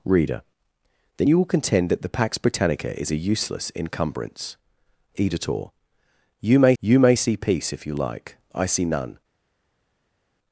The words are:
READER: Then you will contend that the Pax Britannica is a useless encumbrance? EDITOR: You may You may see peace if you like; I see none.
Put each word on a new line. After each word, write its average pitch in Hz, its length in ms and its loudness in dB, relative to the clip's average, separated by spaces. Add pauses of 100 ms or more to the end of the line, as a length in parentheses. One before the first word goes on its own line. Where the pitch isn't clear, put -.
READER: 71 380 2 (760)
Then 98 120 2
you 156 100 6
will 180 160 0
contend 98 360 0
that 90 140 -2
the 90 60 -8
Pax - 300 -2
Britannica 85 600 -2
is 78 120 -6
a 78 60 -2
useless - 580 -4
encumbrance? - 800 -6 (600)
EDITOR: 76 560 -4 (680)
You 117 180 4
may 131 220 6
You 117 180 4
may 127 160 8
see 113 220 0
peace - 360 -2
if - 140 -12
you 76 80 -6
like; 64 420 -8 (180)
I 90 120 0
see 92 180 -2
none. 67 340 -4 (1300)